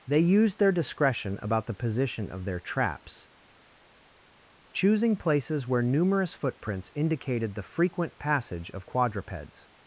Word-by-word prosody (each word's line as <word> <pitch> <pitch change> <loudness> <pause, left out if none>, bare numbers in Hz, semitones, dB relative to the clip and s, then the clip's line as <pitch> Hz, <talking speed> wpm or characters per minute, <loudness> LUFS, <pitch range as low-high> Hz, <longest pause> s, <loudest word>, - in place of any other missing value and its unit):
They 145 +3 +4
used 195 +5 +5
their 200 -1 +6
discretion 135 - 0
about 110 +1 -1
the 115 - -3
position 115 0 -2
of 90 0 -9
their 90 -3 -3
traps, 85 - -3 1.4
choosing 215 +2 +4
places 150 -4 0
where 125 -1 +2
numerous 180 +8 +2
footprints 105 -8 -5
indicated 130 -9 -1
the 105 - -6
frequent 170 - -1
passage 120 - -1
of 95 -1 -11
quadrupeds. 120 -6 -3
130 Hz, 130 wpm, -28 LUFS, 110-170 Hz, 1.4 s, their